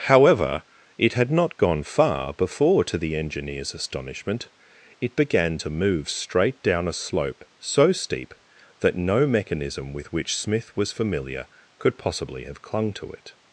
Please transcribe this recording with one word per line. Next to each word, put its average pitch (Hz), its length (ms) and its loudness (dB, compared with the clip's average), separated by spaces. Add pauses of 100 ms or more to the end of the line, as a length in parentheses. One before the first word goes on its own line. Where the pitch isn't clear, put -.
However, 131 580 6 (340)
it - 160 4
had 123 160 2
not 160 280 0
gone 82 260 2
far 71 500 0
before, 147 520 2
to - 120 -4
the 80 180 -2
engineer's 71 580 -6
astonishment, 76 760 -8 (500)
it 123 160 -4
began 85 440 2
to 80 120 -6
move 82 400 0
straight - 540 -2
down 87 240 0
a 80 60 -4
slope 71 500 -4 (160)
so 151 320 2
steep - 420 -6 (460)
that 85 160 2
no 95 320 2
mechanism 71 680 -4
with 71 200 -10
which 80 240 -4
Smith - 400 -4
was 101 160 -2
familiar 67 540 -4 (320)
could - 200 0
possibly 71 460 -6
have 71 160 -14
clung 110 320 -4
to - 180 -12
it. - 240 -18 (180)